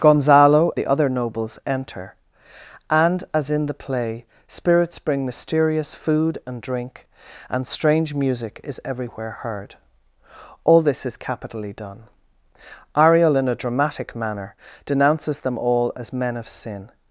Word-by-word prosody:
Gonzalo 150 +1 +7
the - - -2
other 140 +1 +2
nobles 115 -3 -4
enter, 130 -9 -6 0.8
and, 170 +4 +3
as 150 -2 +1
in 150 0 -1
the 145 - -4
play, 120 -4 -6 0.2
spirits 175 -1 +2
bring 140 -3 -2
mysterious 155 +4 0
food 160 +1 -1
and 125 -2 -10
drink, 125 0 -6 0.4
and 130 0 -4
strange 155 +1 +3
music 130 -6 -3
is 140 - -2
everywhere 120 -4 -8
heard. 105 -3 -10 0.9
All 165 0 +7
this 145 -4 +2
is 125 - -2
capitally 110 -5 -8
done. 105 +1 -13 0.9
Ariel, 160 -1 +6
in 135 -1 +1
a 125 - 0
dramatic 130 +2 -2
manner, 105 -4 -7 0.3
denounces 145 +1 +1
them 130 -2 -4
all 120 0 0
as 120 -2 -5
"men 125 -2 -3
of 115 -2 -10
sin." 105 -1 -1
130 Hz, 135 wpm, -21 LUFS, 120-150 Hz, 0.9 s, Gonzalo